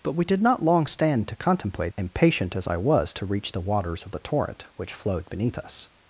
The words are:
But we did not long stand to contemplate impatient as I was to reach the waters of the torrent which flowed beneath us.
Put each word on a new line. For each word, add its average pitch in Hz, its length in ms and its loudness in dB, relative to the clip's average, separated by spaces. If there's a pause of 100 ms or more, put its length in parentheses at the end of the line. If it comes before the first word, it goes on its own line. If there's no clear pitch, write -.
But 151 100 -2
we 170 120 0
did 190 160 2
not 233 220 4
long 160 240 4
stand 147 400 2
to - 80 -8
contemplate 95 600 0
impatient 98 580 2
as 95 120 -2
I 85 100 0
was 107 360 2
to - 120 -6
reach 101 260 -2
the 92 100 -6
waters 90 420 -2
of 98 80 -12
the - 80 -8
torrent - 560 -4
which - 180 -8
flowed 90 360 -4
beneath 101 280 -4
us. - 320 -6 (200)